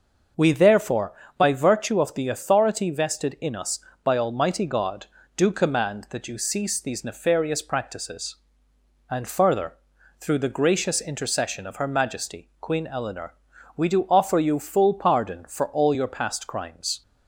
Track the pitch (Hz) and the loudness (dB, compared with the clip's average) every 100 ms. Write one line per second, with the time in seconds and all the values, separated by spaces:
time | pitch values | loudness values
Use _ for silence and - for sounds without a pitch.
0 | _ _ _ - 160 139 190 214 - 113 | _ _ _ 2 2 8 6 6 2 -2
1 | 98 - - _ 143 131 160 214 - 202 | -2 -10 -20 _ 2 4 4 4 2 0
2 | 143 - 127 117 - 202 220 208 190 147 | 0 -2 -4 -4 2 4 4 0 -4 -2
3 | 156 - 143 - 160 104 - - - _ | -2 -2 -4 -4 -8 -6 -6 -8 -10 _
4 | - 127 117 123 156 180 170 123 95 101 | 0 2 0 0 0 0 -2 0 -2 -6
5 | - _ _ - 190 - 170 131 104 104 | -16 _ _ 0 0 2 0 2 -2 -4
6 | - 123 - 117 - 202 202 - 139 120 | -10 -10 -10 -8 -6 -4 -4 -6 -6 -8
7 | 120 - 170 170 156 147 - 135 - - | -10 -4 2 2 0 -4 -2 -4 -4 -12
8 | - - - - _ _ _ _ _ _ | -12 -10 -12 -14 _ _ _ _ _ _
9 | _ 127 120 - 190 117 82 - _ _ | _ -8 -6 2 2 2 -4 -10 _ _
10 | _ _ - 147 131 123 151 185 - 160 | _ _ -2 0 0 2 2 2 0 -4
11 | - 139 131 - 117 - 95 - 139 135 | -6 -8 -4 -2 -4 -6 -12 -6 -2 0
12 | 127 - - 85 _ _ - 160 160 131 | -2 -4 -10 -12 _ _ -4 -4 -4 -6
13 | 113 90 85 _ _ - - - 170 190 | -6 -8 -12 _ _ -20 -18 -2 2 2
14 | - 185 190 175 156 147 - 196 196 196 | 4 4 4 2 2 0 0 2 2 4
15 | 175 135 98 85 85 - 143 151 147 135 | 2 2 0 -8 -12 -6 -4 2 2 2
16 | 127 - 113 - - 107 85 - - - | -4 -4 -6 -6 -8 -10 -10 -10 -8 -8
17 | _ _ | _ _